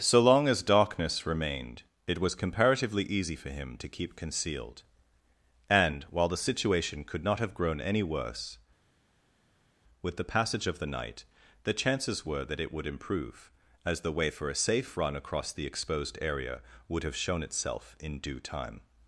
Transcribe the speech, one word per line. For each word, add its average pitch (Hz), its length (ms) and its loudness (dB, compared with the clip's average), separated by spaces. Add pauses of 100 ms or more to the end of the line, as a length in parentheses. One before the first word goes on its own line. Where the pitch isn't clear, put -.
So - 180 8
long 131 280 8
as 127 160 2
darkness - 640 4
remained, 71 560 -4 (240)
it 87 100 0
was 90 160 2
comparatively 110 680 2
easy 90 320 -2
for 73 160 -12
him 67 260 -8
to - 100 -12
keep - 280 -8
concealed, 73 640 -6 (880)
and, 80 400 6
while 85 180 4
the 85 200 0
situation 87 560 2
could 80 200 -6
not 101 140 2
have 107 160 -4
grown 82 260 0
any 98 220 0
worse, 71 560 -4 (1400)
with 87 140 -2
the - 80 -4
passage 110 420 0
of 90 140 -2
the 78 80 -2
night, 60 360 -6 (420)
the 110 80 2
chances 131 520 0
were 71 200 -2
that 76 140 -4
it - 140 -4
would 76 140 -4
improve, 71 640 -4 (340)
as 85 140 0
the 82 120 0
way 78 200 2
for 73 180 -6
a 67 60 -6
safe - 420 0
run 73 180 0
across 71 360 -4
the 73 160 -6
exposed 73 520 -4
area 67 420 -4 (260)
would 82 160 -2
have 76 120 -4
shown 87 280 -2
itself - 560 -6
in 76 180 -8
due 67 220 -8
time. 62 420 -10 (260)